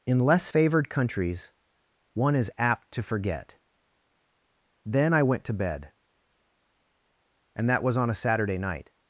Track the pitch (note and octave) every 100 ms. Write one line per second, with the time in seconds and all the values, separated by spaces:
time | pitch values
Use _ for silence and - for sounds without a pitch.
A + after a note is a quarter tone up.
0 | - B2+ B2+ F3+ - D#3+ D#3+ D#3+ C#3+ -
1 | B2 - F2 F2+ - _ _ _ _ _
2 | _ G#2+ C#3 C#3+ G2 - A#2+ A2+ _ -
3 | - A2 G2 D#2 - _ _ _ _ _
4 | _ _ _ _ _ _ _ _ G#2+ C3
5 | D#3 D#3+ C3+ B2+ - G2+ F#2 D2 C#2+ _
6 | _ _ _ _ _ _ _ _ _ _
7 | _ _ _ _ _ - A#2 B2 B2 A#2+
8 | A#2+ G#2+ A#2+ A2 G#2 F#2 F#2+ D#2 - _